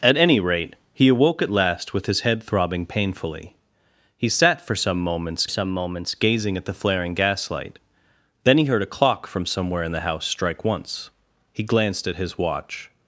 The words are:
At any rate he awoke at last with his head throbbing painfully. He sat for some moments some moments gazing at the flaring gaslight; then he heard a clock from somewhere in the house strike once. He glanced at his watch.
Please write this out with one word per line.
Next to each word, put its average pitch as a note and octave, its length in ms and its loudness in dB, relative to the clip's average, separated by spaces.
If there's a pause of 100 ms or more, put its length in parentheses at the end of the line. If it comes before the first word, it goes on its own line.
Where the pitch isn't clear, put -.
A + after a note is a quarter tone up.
At C3 140 4
any D#3+ 220 6
rate F2 360 -2 (180)
he C3 160 6
awoke C3+ 340 4
at - 80 -2
last F#2 420 0
with G2 140 -2
his G2 140 -2
head A#2 200 0
throbbing F2+ 460 -2
painfully. F#2 680 -6 (640)
He A#2+ 120 -2
sat E3 360 2
for A2 100 -2
some F#2 240 0
moments E2 480 -2
some F#2+ 220 -4
moments F2+ 440 -6
gazing G#2+ 460 0
at - 80 -8
the G2 80 -6
flaring F2+ 400 -2
gaslight; F#2+ 640 -2 (640)
then C3 140 8
he D#3 80 4
heard A#2+ 160 2
a F#2+ 100 -4
clock B2 340 2
from F2+ 200 -6
somewhere F2+ 360 -4
in E2 100 -4
the D#2+ 120 -4
house E2 220 -4
strike - 380 -4
once. - 440 -4 (460)
He - 80 -6
glanced A2 440 0
at F2 100 -4
his F2 200 -6
watch. D#2 540 -4 (160)